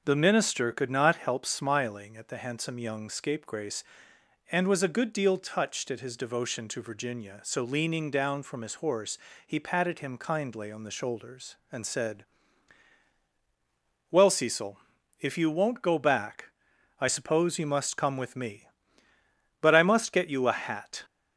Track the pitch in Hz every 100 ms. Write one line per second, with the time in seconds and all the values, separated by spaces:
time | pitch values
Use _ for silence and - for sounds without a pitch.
0 | - 143 165 220 208 - 120 - 131 135
1 | 151 165 - 127 - - 139 143 120 101
2 | 101 110 - 120 127 120 - 123 117 110
3 | 107 - 151 151 - 110 104 - - -
4 | - - _ _ _ 170 185 190 185 220
5 | 247 214 196 185 - - 143 - - 127
6 | 131 117 120 120 120 - 107 - 117 107
7 | 120 120 101 101 - 143 120 147 160 165
8 | 151 139 139 143 139 131 110 - 160 117
9 | 104 - - - _ 151 - 175 175 160
10 | 143 123 - 156 139 113 104 107 107 -
11 | 127 113 120 127 - - _ 127 107 135
12 | 113 104 - _ _ _ _ _ _ _
13 | _ _ _ _ _ _ _ _ _ _
14 | _ 165 196 - 120 - 101 101 _ _
15 | _ _ 139 165 160 156 208 254 180 160
16 | 143 123 104 - - _ _ _ _ _
17 | 127 - - 156 175 165 151 143 - -
18 | 147 131 127 131 120 104 _ _ _ _
19 | _ _ _ _ _ _ 156 160 175 226
20 | - 180 170 135 123 - - 104 - -
21 | - _ _